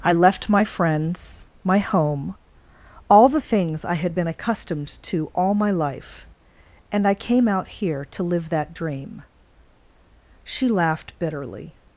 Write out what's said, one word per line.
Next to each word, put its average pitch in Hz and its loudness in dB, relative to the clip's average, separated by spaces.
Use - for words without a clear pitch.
"I 175 4
left 175 4
my 202 4
friends, 165 -2
my 190 2
home, 156 0
all 214 8
the 277 0
things 165 0
I 170 -2
had 170 -2
been 170 -2
accustomed 160 -6
to 160 -4
all 185 2
my 208 2
life, 147 -6
and 202 0
I 202 4
came 240 2
out 190 -2
here 151 -4
to - -6
live 175 -2
that 156 -2
dream!" 147 -8
She - -2
laughed 170 0
bitterly. 147 -8